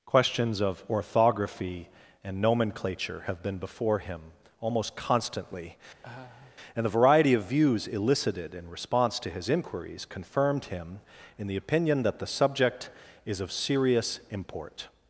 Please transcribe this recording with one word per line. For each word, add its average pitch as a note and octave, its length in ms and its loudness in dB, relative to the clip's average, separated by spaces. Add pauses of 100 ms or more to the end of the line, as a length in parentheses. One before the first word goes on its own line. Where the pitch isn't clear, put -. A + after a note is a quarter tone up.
Questions A#2 560 2
of F#2+ 280 -2
orthography G2+ 960 0 (360)
and F#2+ 180 -6
nomenclature G2+ 840 0
have F#2 140 -6
been G2 160 -4
before G#2 420 -2
him F2 220 -10 (380)
almost A2+ 360 -2
constantly, F#2+ 800 -4 (1000)
and A2+ 100 -2
the G#2+ 40 2
variety C3 440 6
of G#2+ 100 2
views B2+ 440 2
elicited G#2 680 0
in F2 140 -12
response A#2 500 0
to - 120 -8
his F2 200 -6
inquiries E2+ 560 -4
confirmed C#3 600 -2
him F2+ 340 -10 (360)
in G2+ 120 -8
the G2 80 -4
opinion D3+ 480 0
that G2+ 160 0
the - 80 -6
subject C3+ 600 0 (340)
is F#2+ 160 -4
of F#2 120 -6
serious C3 680 2 (100)
import. F#2 580 -10 (220)